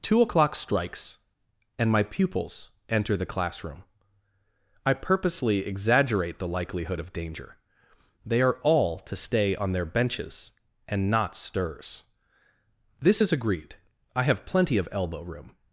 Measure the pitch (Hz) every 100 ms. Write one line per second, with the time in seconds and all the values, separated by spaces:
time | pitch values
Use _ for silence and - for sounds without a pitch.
0 | - 226 240 170 147 - - 98 87 -
1 | - - _ _ _ _ _ - 113 110
2 | 104 - 185 95 82 - - _ - 110
3 | 104 98 90 - 87 - 82 71 - _
4 | _ _ _ _ _ _ _ _ 135 135
5 | - 185 180 - 120 101 98 98 107 123
6 | 135 104 87 - 87 90 87 90 82 85
7 | 82 85 82 78 67 - _ _ _ _
8 | _ _ - 117 127 - 147 160 92 82
9 | - 98 - 117 101 95 95 92 82 113
10 | 123 - - - - _ _ _ - 101
11 | 98 110 98 - - 98 87 71 - -
12 | _ _ _ _ _ _ _ _ _ _
13 | 151 214 220 147 113 87 - - _ _
14 | _ 127 127 113 - 185 180 110 85 101
15 | 87 76 85 76 - _ _